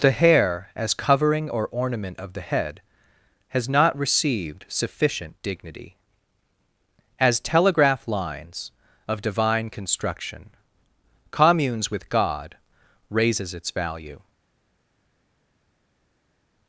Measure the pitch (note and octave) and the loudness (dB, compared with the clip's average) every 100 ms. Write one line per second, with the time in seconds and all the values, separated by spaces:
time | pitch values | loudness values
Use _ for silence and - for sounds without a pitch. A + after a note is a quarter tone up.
0 | C#3 B2 E3 D3+ G2 F2 F#2+ - A2 - | 2 4 6 6 4 -2 -8 -6 -4 -2
1 | - C#3 D3+ D3+ D#3 A2+ A2 A#2+ B2+ A#2 | 2 4 4 0 -2 -4 -2 -2 -2 -2
2 | F#2+ F#2 F#2+ F#2 - C3+ D#2+ D2 _ _ | -6 -6 -8 -10 -2 -2 -2 -8 _ _
3 | _ _ _ _ _ C3 A#2+ C#3 E3 C#3+ | _ _ _ _ _ -4 2 4 4 2
4 | C#3 - D3 A#2 D#2+ - - - A#2 - | -2 0 0 0 -2 -8 -10 -6 -6 0
5 | D3 - D#2+ - G2+ F#2 E2+ D2+ E2 _ | 0 0 -12 -8 -8 -8 -10 -14 -16 _
6 | _ _ _ _ _ _ _ _ _ _ | _ _ _ _ _ _ _ _ _ _
7 | _ _ C3 A#2+ - E3 F#3+ D#3+ C#3 C3+ | _ _ 2 2 2 4 4 4 2 2
8 | - G2+ E2+ C#2+ D#2 - - _ _ _ | -2 -4 -4 -8 -12 -14 -16 _ _ _
9 | - G#2+ G#2+ G2+ A2 A2+ A2 - F#2+ - | -6 -4 -2 0 0 0 -4 -8 -6 -2
10 | G2 F2 - D#2 D#2+ _ _ _ _ _ | -4 -4 -10 -12 -18 _ _ _ _ _
11 | _ _ _ - D#3 F3 C3+ A2+ - G2+ | _ _ _ 4 4 6 2 -2 -4 -6
12 | - A2+ F#2+ D2+ D2+ - _ _ _ _ | 0 0 0 -2 -8 -18 _ _ _ _
13 | _ G#2+ A#2 A2+ F#2 F2 - - E2+ E2 | _ 2 2 0 -4 -8 -6 -4 -4 -6
14 | D2+ C#2+ _ _ _ _ _ _ _ _ | -10 -16 _ _ _ _ _ _ _ _
15 | _ _ _ _ _ _ _ _ _ _ | _ _ _ _ _ _ _ _ _ _
16 | _ _ _ _ _ _ | _ _ _ _ _ _